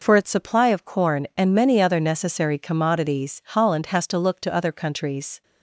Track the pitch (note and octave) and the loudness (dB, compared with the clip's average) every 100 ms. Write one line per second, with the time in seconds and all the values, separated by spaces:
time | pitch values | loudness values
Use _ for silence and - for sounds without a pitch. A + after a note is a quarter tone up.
0 | - G#3 - F#3+ - A3+ B3 F#3+ - G3 | 6 4 4 -4 0 2 2 0 -2 -2
1 | E3+ C#3+ C#3+ - F#3+ G3 B3+ A#3 F#3 E3+ | 0 0 -4 0 2 4 4 4 2 2
2 | D#3 D#3+ F3 - D#3 D3 - D#3+ D#3+ E3+ | 0 -2 -4 -2 -2 -2 -2 -2 0 0
3 | D3+ C#3 C#3 - - G#3+ A3+ D#3 D#3+ F#3 | 0 -2 -4 -10 -6 0 2 0 -2 -4
4 | - F3+ F#3 - F#3 E3+ F3 - D#3 D3 | -2 -2 -2 -2 -4 -2 -4 -4 -8 -4
5 | D3 C#3 - - _ _ | -6 -6 -10 -16 _ _